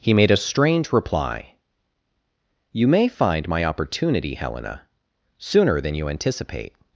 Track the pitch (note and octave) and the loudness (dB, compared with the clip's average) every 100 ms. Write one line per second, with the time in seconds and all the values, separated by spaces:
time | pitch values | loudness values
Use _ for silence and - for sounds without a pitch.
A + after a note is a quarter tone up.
0 | - G#2+ G#2 G2+ - - D3 E3 D3+ A#2+ | 4 4 6 4 2 0 2 2 0 -2
1 | - D#2+ - A1+ - _ _ _ _ _ | 0 -4 -2 -8 -12 _ _ _ _ _
2 | _ _ _ _ _ _ _ A2+ B2 F3+ | _ _ _ _ _ _ _ 0 4 4
3 | B3 - A2 D#2+ D#2 E2 E2 - D2+ - | 2 0 0 0 -2 -2 -2 -2 -6 -2
4 | E3 G#2+ C#2+ B1+ C2 A#1+ G#1+ G#1 _ _ | -2 -2 -4 -8 -8 -8 -10 -14 _ _
5 | _ _ _ _ - G3+ F3 D2+ D2 D2+ | _ _ _ _ 0 4 4 2 -2 -4
6 | D2+ D2 C3 - C2 B1 G#1 _ _ | -4 -4 -4 -6 -10 -10 -12 _ _